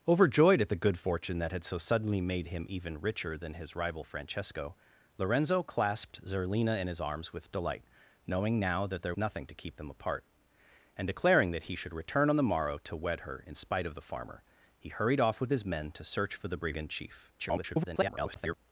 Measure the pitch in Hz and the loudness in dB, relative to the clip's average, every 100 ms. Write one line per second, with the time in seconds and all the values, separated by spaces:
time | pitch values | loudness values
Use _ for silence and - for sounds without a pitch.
0 | - 175 175 147 165 175 104 95 104 85 | 4 6 8 8 8 8 4 4 2 2
1 | 95 85 - 85 82 90 - 87 - 113 | 0 -2 0 -2 0 -2 -2 -2 2 2
2 | 107 101 90 90 80 90 - 95 85 76 | 2 0 0 -2 -2 -6 -6 -6 -6 -4
3 | 95 110 85 78 80 80 80 87 85 80 | -4 -2 -6 -6 -8 -8 -8 -4 -4 -4
4 | 73 76 73 - 98 78 73 - _ _ | -8 -10 -6 -4 -4 -4 -8 -10 _ _
5 | _ - 95 123 151 185 170 - 104 104 | _ -2 2 2 4 0 0 0 2 2
6 | - - 95 98 92 107 113 110 90 87 | -4 -6 -4 -2 0 2 2 2 -2 -2
7 | 76 76 80 85 - 95 85 62 - - | -2 -4 -6 -10 -6 -4 -2 -4 -10 -20
8 | - _ - 92 107 113 95 90 98 92 | -20 _ -2 0 2 2 2 0 0 -2
9 | 90 87 107 - 71 - 82 - 76 67 | -4 -2 -2 -4 -10 -10 -10 -8 -12 -4
10 | - 69 _ _ _ _ - - _ - | -4 -4 _ _ _ _ -20 -20 _ -4
11 | 92 - 175 175 95 82 - 90 - 82 | -2 2 6 6 6 0 -4 -8 -6 -8
12 | - 143 147 151 127 82 76 73 - 82 | -2 2 4 4 4 2 0 -4 -6 -4
13 | 85 82 76 65 90 80 - 95 85 73 | -2 -4 -6 -10 -8 -8 -2 -2 -2 -8
14 | - 64 55 - _ _ - _ 87 - | -8 -8 -8 -14 _ _ -20 _ -14 0
15 | 107 135 113 107 123 135 98 80 76 - | 2 4 4 2 0 0 0 -4 -4 -6
16 | 92 - 101 - 95 85 82 76 78 - | -4 -2 -2 -4 -6 -4 -2 -4 -4 -6
17 | - - - _ - 87 - 160 160 82 | -8 -16 -20 _ -2 -2 0 -2 0 0
18 | 185 - 73 - 82 82 _ | 0 0 -6 -4 -4 -6 _